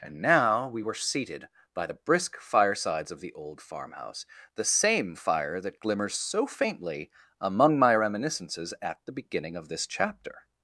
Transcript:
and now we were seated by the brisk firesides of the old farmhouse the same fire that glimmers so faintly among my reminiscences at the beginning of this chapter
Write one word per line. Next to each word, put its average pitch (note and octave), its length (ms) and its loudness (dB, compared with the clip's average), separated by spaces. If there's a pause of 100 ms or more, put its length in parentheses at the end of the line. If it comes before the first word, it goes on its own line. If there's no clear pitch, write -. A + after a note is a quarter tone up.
and D2+ 200 -12
now B2+ 460 4
we A#2 140 -6
were G#2+ 160 -4
seated E2 540 -6 (260)
by F2 120 -2
the D#2+ 100 -6
brisk - 420 0
firesides G2+ 720 2
of D#2+ 100 -12
the F2+ 120 -12
old D2+ 280 -12
farmhouse C2+ 640 -12 (300)
the A2 100 -4
same E3 500 2
fire D#2+ 460 0
that F#2+ 180 -8
glimmers G#2 360 0
so - 300 -2
faintly D3+ 680 -4 (280)
among B2+ 400 4
my B2 160 8
reminiscences G#2 840 -2
at E2+ 240 -6
the C#3+ 60 -10
beginning E2+ 440 -6
of E2 140 -10
this D#2+ 180 -6
chapter - 600 -6 (160)